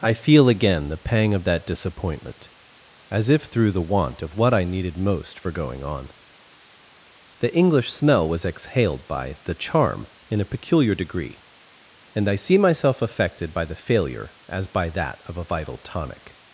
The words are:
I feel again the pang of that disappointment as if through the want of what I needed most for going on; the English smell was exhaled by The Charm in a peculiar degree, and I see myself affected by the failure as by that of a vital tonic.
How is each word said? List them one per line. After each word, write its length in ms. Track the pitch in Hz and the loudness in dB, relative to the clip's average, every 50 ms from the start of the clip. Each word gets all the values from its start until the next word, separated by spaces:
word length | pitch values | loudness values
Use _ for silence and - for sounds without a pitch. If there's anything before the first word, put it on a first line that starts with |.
| - | 0
I 100 | 110 113 | 0 -2
feel 360 | - - - 151 151 135 123 | 0 4 6 8 8 8 8
again 380 | 117 98 113 101 90 78 73 | 4 4 4 2 2 2 0
the 100 | 73 78 | -4 -6
pang 380 | - - - 117 110 110 107 104 | -6 -4 0 2 2 2 2 2
of 80 | 95 87 | 2 2
that 240 | 92 85 82 - | 0 0 0 -2
disappointment 840 | - 87 - - 95 - - - 90 76 - - - - - - - - - - - - - - - - - - - | -4 -6 -4 -6 -8 -8 -4 -6 -6 -6 -6 -10 -14 -16 -16 -20 -20 -20 -20 -20 -20 -20 -20 -20 -20 -20 -20 -12 -4
as 180 | 101 104 107 117 | -4 -2 2 2
if 140 | 147 151 - | 2 2 0
through 280 | - - 117 110 104 | -4 0 2 2 2
the 100 | 90 92 | 2 0
want 400 | 85 80 101 98 82 65 - - | -2 0 2 0 0 0 -4 -8
of 160 | - 73 80 | -10 -8 -2
what 160 | 104 117 123 123 | 2 2 4 4
I 100 | 101 90 | 2 2
needed 320 | 90 90 95 92 90 76 | 0 -2 -4 -4 -4 -4
most 420 | 85 95 98 95 76 76 - - | -2 0 0 0 -2 -4 -10 -18
for 140 | - - 92 | -8 -8 -8
going 320 | 78 85 78 64 64 67 69 | -6 -4 -6 -6 -6 -8 -8
on; 260 | 71 76 67 65 67 - - - - - - - - - - - - - - - - - - - - - - - - - - | -6 -8 -8 -10 -14 -20 -20 -20 -20 -20 -20 -20 -20 -20 -20 -20 -20 -20 -20 -20 -20 -20 -20 -20 -20 -20 -20 -20 -20 -6 -4
the 140 | - 120 - | -4 0 2
English 380 | 165 180 180 156 131 120 - | 4 4 6 4 4 2 0
smell 340 | - - 147 147 139 101 80 | -4 0 4 4 4 4 4
was 200 | 80 82 80 - | 0 -2 -2 -2
exhaled 600 | 92 80 - - - - 131 117 90 71 65 - | -6 -6 -8 -16 -4 0 2 2 2 0 -4 -8
by 300 | - 78 67 65 65 71 - - | -8 -8 -6 -6 -8 -12 -10 -8
The 100 | - 87 | -8 -8
Charm 520 | - - - - 160 135 76 50 50 - - - - - - | -6 -6 -2 2 2 2 2 -2 -6 -12 -16 -18 -20 -8 -4
in 100 | 113 104 | -2 -2
a 140 | 98 - - | -2 -4 -6
peculiar 400 | 117 - - 170 160 135 107 98 | -10 -2 2 2 4 4 2 2
degree, 480 | 90 92 76 - 92 73 60 - - - - - - - - - - - - - - - - - | 0 -4 -4 -4 -6 -6 -6 -12 -18 -20 -20 -20 -20 -20 -20 -20 -20 -20 -20 -20 -20 -20 -8 -4
and 120 | 107 104 | -2 0
I 100 | 101 101 | 0 0
see 200 | 98 - - 180 | -2 2 2 4
myself 460 | 196 202 180 160 - - 139 123 - | 4 4 2 2 2 2 0 0 0
affected 520 | 117 110 - - 101 87 - - 87 80 | -4 -4 -2 -2 -2 -2 -2 -6 -10 -6
by 140 | 78 87 82 | -4 -4 -4
the 80 | 76 87 | -4 -8
failure 600 | - - - 123 107 82 67 60 53 53 - - - - - | -12 -2 0 2 2 2 0 -4 -10 -12 -14 -16 -20 -14 -8
as 200 | - 95 98 - | -8 -8 -8 -4
by 220 | - 101 87 85 | -2 -2 -2 -2
that 320 | 80 92 82 65 - - - | -4 -4 -4 -4 -8 -12 -16
of 120 | - 87 87 | -12 -10 -10
a 60 | 85 | -6
vital 340 | - 90 80 78 65 62 - | -6 -6 -6 -6 -8 -12 -14
tonic. 600 | - - - 87 78 64 - - - - - - - - | -14 -10 -8 -8 -8 -8 -10 -16 -20 -20 -20 -20 -20 -20